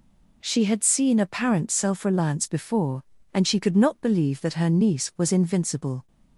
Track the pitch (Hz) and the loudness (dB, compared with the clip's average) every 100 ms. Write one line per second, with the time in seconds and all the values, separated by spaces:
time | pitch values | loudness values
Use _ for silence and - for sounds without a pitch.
0 | _ _ _ _ - 240 202 220 - - | _ _ _ _ -4 0 0 0 0 0
1 | 269 226 196 - 247 190 - - 196 190 | 2 2 0 -2 0 0 0 -2 -2 -2
2 | 202 185 160 147 - 156 - 226 147 131 | 0 0 0 -2 -4 -6 -4 -2 -2 -6
3 | - - - 196 185 202 196 185 269 311 | -12 -20 -6 -2 0 0 2 4 2 2
4 | 240 190 143 139 165 160 170 170 220 139 | 0 2 0 -2 -4 -2 2 4 2 0
5 | - - 175 185 170 190 170 143 139 131 | -4 -4 0 2 2 0 -2 -6 -6 -8
6 | - _ _ | -12 _ _